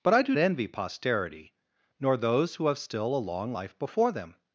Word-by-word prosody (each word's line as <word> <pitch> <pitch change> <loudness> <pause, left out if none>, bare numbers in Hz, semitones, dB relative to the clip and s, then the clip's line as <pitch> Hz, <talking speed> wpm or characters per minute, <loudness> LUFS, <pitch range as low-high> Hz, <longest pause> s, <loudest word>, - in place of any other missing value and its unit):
But 180 - +7
I 250 - +8
do 275 -1 +1
envy 175 - +3
posterity, 80 0 -3 0.4
nor 135 -1 +3
those 125 +8 +2
who 160 - -1
have 145 -1 +2
still 125 -3 -3
a 135 -5 -1
long 95 +7 -5
life 95 -4 -8
before 220 - +2
them. 85 - -9
130 Hz, 200 wpm, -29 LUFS, 105-165 Hz, 0.4 s, I